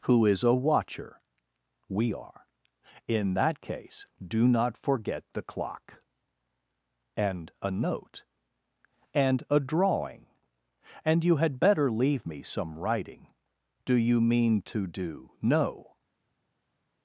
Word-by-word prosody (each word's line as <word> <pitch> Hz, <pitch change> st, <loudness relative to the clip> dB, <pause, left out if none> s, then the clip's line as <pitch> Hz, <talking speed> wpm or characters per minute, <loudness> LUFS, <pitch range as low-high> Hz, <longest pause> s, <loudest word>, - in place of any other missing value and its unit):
Who 120 Hz, -3 st, +5 dB
is 100 Hz, 0 st, +3 dB
a 120 Hz, 0 st, +6 dB
watcher. 140 Hz, +5 st, 0 dB, 0.7 s
We 110 Hz, +3 st, 0 dB
are. -, -, -14 dB, 0.6 s
In 105 Hz, -4 st, 0 dB
that 155 Hz, -, +1 dB
case -, -, -10 dB, 0.2 s
do 110 Hz, +6 st, +3 dB
not 120 Hz, -1 st, +2 dB
forget 135 Hz, -6 st, -2 dB
the -, -, -4 dB
clock. -, -, -9 dB, 1.1 s
And 95 Hz, -6 st, -2 dB
a 100 Hz, -, -2 dB
note. 95 Hz, -, -4 dB, 0.9 s
And 130 Hz, -2 st, +2 dB
a 145 Hz, 0 st, +5 dB
drawing. 160 Hz, +8 st, -1 dB, 0.8 s
And 160 Hz, +1 st, +3 dB
you 170 Hz, -1 st, +5 dB
had 145 Hz, -4 st, 0 dB
better 150 Hz, -8 st, +4 dB
leave 130 Hz, 0 st, 0 dB
me 75 Hz, -4 st, -9 dB
some 80 Hz, -1 st, -6 dB
writing. -, -, -4 dB, 0.6 s
Do 125 Hz, -, +3 dB
you 120 Hz, 0 st, +3 dB
mean 115 Hz, -3 st, +3 dB
to 100 Hz, -4 st, -4 dB
do. 85 Hz, -2 st, -8 dB
No. -, -, 0 dB
120 Hz, 120 wpm, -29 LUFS, 100-140 Hz, 1.1 s, a